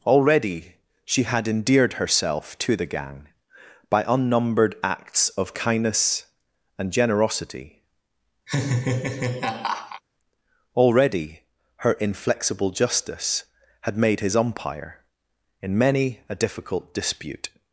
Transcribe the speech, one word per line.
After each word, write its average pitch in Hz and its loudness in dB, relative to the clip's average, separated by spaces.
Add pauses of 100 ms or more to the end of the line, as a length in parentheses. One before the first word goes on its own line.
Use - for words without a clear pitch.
Already 127 2 (300)
she - 0
had 113 0
endeared 113 2
herself 82 -2
to 120 0
the 92 -4
gang 71 -10 (640)
by 104 2
unnumbered 117 2
acts - -2
of - -4
kindness - -2 (520)
and 95 -4
generosity; 107 -2 (3000)
already 110 2 (360)
her 117 2
inflexible 104 -2
justice - -2 (380)
had 104 -4
made 110 2
his 98 0
umpire 80 -4 (640)
in 98 -2
many 135 2
a 101 -6
difficult - -4
dispute. - -8 (240)